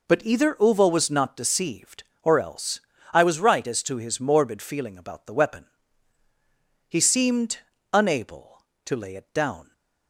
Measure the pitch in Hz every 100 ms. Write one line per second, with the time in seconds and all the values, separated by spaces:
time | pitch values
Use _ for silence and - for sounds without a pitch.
0 | - 175 226 233 302 - 220 202 190 165
1 | - 143 131 - 117 - 180 98 - -
2 | _ _ 160 151 87 - - - _ _
3 | - 165 175 151 220 160 120 113 - 127
4 | 117 - 131 151 131 104 - 143 120 92
5 | 87 82 - 113 151 87 - _ _ _
6 | _ _ _ _ _ _ _ _ _ 165
7 | - 254 254 240 233 - _ _ _ 202
8 | 208 139 101 73 - _ _ _ - 127
9 | 98 92 _ 156 147 85 - _ _ _